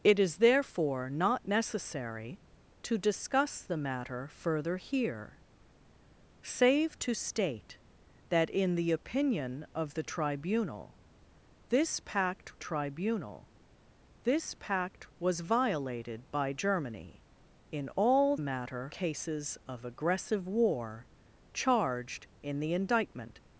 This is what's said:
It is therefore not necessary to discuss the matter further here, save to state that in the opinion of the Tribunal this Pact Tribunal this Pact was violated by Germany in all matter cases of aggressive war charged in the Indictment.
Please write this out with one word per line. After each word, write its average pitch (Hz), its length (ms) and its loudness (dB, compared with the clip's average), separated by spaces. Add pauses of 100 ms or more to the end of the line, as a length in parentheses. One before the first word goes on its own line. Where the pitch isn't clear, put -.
It 202 160 8
is 180 180 2
therefore 170 720 4
not 175 360 0
necessary 135 960 -4 (420)
to 226 140 0
discuss 233 640 0
the 170 160 -4
matter 131 500 -4
further 160 500 -2
here, 180 640 -4 (1000)
save 285 580 2
to 240 140 -2
state - 640 -4 (520)
that 165 200 4
in 185 240 2
the 170 180 2
opinion 160 840 0
of 156 180 -2
the 156 100 -2
Tribunal 147 960 -2 (720)
this 277 300 2
Pact - 580 -2
Tribunal 147 960 -4 (720)
this 285 300 0
Pact - 540 -4 (120)
was 170 220 0
violated 139 880 0
by 139 220 0
Germany 131 720 -4 (460)
in 143 180 -4
all 269 500 4
matter 131 500 -4
cases 151 720 -4 (100)
of 123 180 -8
aggressive 175 600 -2
war 147 640 0 (460)
charged 135 760 0 (160)
in 143 160 -4
the 156 140 0
Indictment. 185 680 -2 (180)